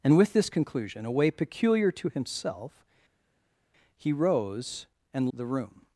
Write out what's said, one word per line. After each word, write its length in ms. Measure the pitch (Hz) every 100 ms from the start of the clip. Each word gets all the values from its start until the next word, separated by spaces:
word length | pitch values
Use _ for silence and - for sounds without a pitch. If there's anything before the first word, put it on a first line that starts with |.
And 140 | 135 156
with 160 | 208
this 160 | 220 -
conclusion, 560 | 175 151 131 104 113
a 60 | 110
way 200 | 127 151
peculiar 600 | - 160 - 226 226 202
to 180 | - 151
himself, 760 | 143 127 - - 92 127 _ _ _ _ _ _ _ _ _ _ _ _ _
he 160 | 151
rose 720 | 143 175 147 101 104 123 - - _ _
and 140 | 139 127
the 140 | 123 120
room. 400 | 131 104 - _